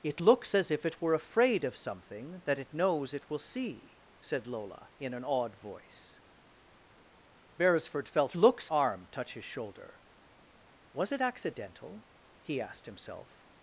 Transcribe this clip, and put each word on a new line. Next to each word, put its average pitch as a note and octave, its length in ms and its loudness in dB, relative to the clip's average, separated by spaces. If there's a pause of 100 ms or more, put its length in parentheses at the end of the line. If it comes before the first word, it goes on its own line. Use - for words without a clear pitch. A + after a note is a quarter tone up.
"It D3+ 180 -2
looks G3+ 360 6
as F#3 160 4
if D3+ 140 0
it - 160 -2
were D#3+ 120 2
afraid A3 500 2
of B2+ 140 -4
something A2+ 680 -6
that C#3 140 0
it C3 140 -12
knows D#3 400 0
it - 160 -8
will D3+ 100 -4
see," - 640 -4 (160)
said B2 280 -2
Lola G#2+ 420 -8 (100)
in B2+ 140 -4
an B2 100 -8
awed B2 320 0
voice. - 640 -12 (1400)
Beresford E3 520 2
felt C#3+ 260 2
looks - 360 6
arm A2+ 400 2
touch - 220 -6
his A#2 120 -10
shoulder. G#2 560 -10 (920)
Was D#3+ 180 0
it C4+ 100 -2
accidental? E3+ 840 -4 (340)
he C#3 200 -4
asked - 240 -6
himself. - 640 -10 (140)